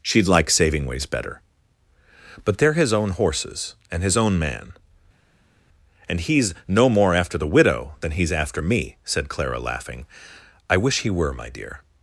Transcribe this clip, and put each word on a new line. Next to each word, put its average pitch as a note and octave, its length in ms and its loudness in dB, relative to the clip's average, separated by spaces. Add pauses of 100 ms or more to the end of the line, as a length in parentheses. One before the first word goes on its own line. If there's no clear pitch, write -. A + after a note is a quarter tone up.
She'd G#2+ 260 2
like E2+ 220 4
saving D2+ 360 0
ways C2 200 -8
better. - 360 -8 (1000)
But G#2 140 0
they're D3+ 160 4
his D3+ 200 2
own G#2+ 180 0
horses, - 640 -2 (160)
and E2+ 100 -4
his G2 160 2
own G#2+ 220 2
man, C#2 340 -6 (1300)
and F2 120 -4
he's B2 340 0 (140)
no A2+ 220 6
more G2+ 240 4
after F2 240 0
the D#2 80 -2
widow D2+ 540 2
than D#2 120 -4
he's E2+ 200 -2
after D#2 280 -4
me," F2 460 -2
said C#2+ 240 -6
Clara, B1 320 -6
laughing. A#1+ 440 -10 (640)
"I F2+ 80 4
wish B2 260 0
he A2+ 80 -2
were, E2+ 220 0
my A#1 160 -12
dear." A1+ 340 -14 (200)